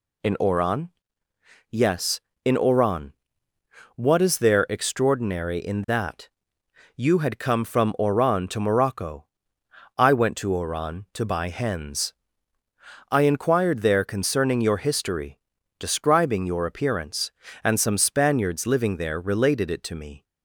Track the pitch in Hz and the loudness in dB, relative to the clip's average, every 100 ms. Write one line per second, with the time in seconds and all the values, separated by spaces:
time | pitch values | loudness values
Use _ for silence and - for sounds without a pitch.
0 | _ _ 110 98 101 87 87 110 170 _ | _ _ -4 0 2 2 0 -2 -6 _
1 | _ _ _ _ _ - _ 110 113 92 | _ _ _ _ _ -20 _ 0 2 2
2 | - - _ _ 127 127 127 127 113 85 | -4 -6 _ _ 0 2 4 4 2 0
3 | 69 _ _ _ _ _ _ - - - | -8 _ _ _ _ _ _ -20 -20 -4
4 | 123 170 185 - 113 104 - 104 - - | 2 2 2 4 4 4 2 -4 -4 0
5 | 135 131 110 87 85 87 - 101 98 117 | 0 2 -2 -2 -2 -4 -4 -6 -4 -4
6 | 90 - - _ _ _ _ _ _ - | -4 -10 -20 _ _ _ _ _ _ -4
7 | 131 180 147 110 - 117 113 120 110 - | 0 2 0 -4 -2 -2 0 0 0 0
8 | 104 101 131 98 92 110 104 113 131 - | 0 2 2 0 -2 -4 0 2 0 -2
9 | 85 73 _ _ _ _ _ - - - | -10 -10 _ _ _ _ _ -20 -12 2
10 | 127 131 113 - 101 90 82 80 80 85 | 4 6 2 0 -2 -2 -2 -4 -6 -8
11 | 104 - 110 87 87 85 120 90 73 71 | -14 -8 -4 -2 -4 -4 -4 -4 -8 -6
12 | - _ _ _ _ _ _ _ - - | -8 _ _ _ _ _ _ _ -20 -20
13 | _ 139 147 143 - 170 180 131 107 98 | _ 4 4 2 2 2 2 2 4 4
14 | 98 101 92 135 135 123 110 104 143 147 | 2 -4 -2 0 2 2 2 2 -2 -2
15 | - 85 71 - _ _ _ _ - - | -4 -6 -6 -14 _ _ _ _ -6 -2
16 | 147 160 160 101 92 87 85 - 143 98 | 2 2 2 0 -2 -2 -4 -2 -2 -2
17 | 76 - - _ - - 113 110 113 101 | -6 -8 -8 _ -20 -4 0 2 0 0
18 | - - 147 139 95 82 - 131 113 87 | 0 2 2 2 0 -2 -2 0 0 -2
19 | 82 80 92 101 135 135 85 82 - 82 | -4 -4 -2 2 2 2 -2 -4 -8 -12
20 | 76 71 _ _ | -12 -16 _ _